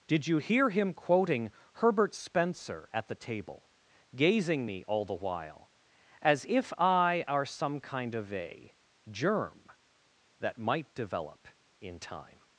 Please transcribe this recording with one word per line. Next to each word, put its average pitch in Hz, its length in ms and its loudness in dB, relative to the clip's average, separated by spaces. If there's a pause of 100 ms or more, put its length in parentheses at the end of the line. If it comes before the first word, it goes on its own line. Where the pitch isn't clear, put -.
Did 151 200 2
you 160 120 4
hear 247 300 4
him 196 240 0
quoting 170 580 2 (220)
Herbert 214 400 4
Spencer 165 800 -4
at 110 160 -4
the 113 80 -8
table, 101 540 -10 (460)
gazing 156 520 2
me 95 180 -8
all 104 200 0
the 98 100 -4
while 82 560 -8 (520)
as 147 260 4
if 247 300 0
I 175 480 4
are 139 200 0
some 143 340 -4
kind 123 340 -6
of 104 180 -6
a 90 420 -8 (360)
germ 123 560 -2 (720)
that 107 180 -4
might 120 360 -2
develop 90 540 -6 (320)
in 90 180 -12
time? - 420 -14 (180)